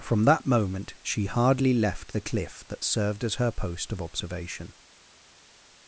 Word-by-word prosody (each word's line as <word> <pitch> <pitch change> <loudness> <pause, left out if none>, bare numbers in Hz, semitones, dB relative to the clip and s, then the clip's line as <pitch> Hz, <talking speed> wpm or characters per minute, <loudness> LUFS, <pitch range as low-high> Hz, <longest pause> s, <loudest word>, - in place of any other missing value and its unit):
From 110 -2 +1
that 150 +4 +6
moment 100 -6 +1
she 105 - -1
hardly 130 +4 +4
left 105 -6 -1
the - - -1
cliff - - -5
that - - -6
served 105 +2 +1
as 110 - 0
her 120 -2 +2
post 85 -2 -5
of 105 -4 -5
observation. 85 +1 -7
105 Hz, 155 wpm, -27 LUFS, 95-120 Hz, -, that